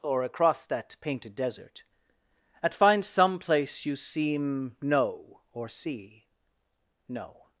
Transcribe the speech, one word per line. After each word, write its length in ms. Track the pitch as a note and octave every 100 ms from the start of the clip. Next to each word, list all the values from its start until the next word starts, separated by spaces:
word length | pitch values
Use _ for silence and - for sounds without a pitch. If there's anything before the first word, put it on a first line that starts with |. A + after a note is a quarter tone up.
"Or 200 | D3+ C3
across 420 | B2+ - E3 D3
that 300 | - B2 - -
Painted 340 | D3+ C3 A2
Desert 480 | G2+ C3 - - - _ _ _ _ _ _ _ _
at 100 | E3+
find 300 | - G3+ G#3
some 360 | F#3 - F#3 F#3
place 460 | - D3+ C#3 -
you 100 | D3
seem 800 | C#3 - D#3 D3+ D3 C#3+ C#3 C3 -
know, 600 | C#3+ C#3+ A2+ F#2 - - _
or 160 | A#2 A#2
see?" 600 | - E3+ B2 G2 A2 _ _ _ _ _ _ _ _ -
"No." 400 | B2 F2+ - _ _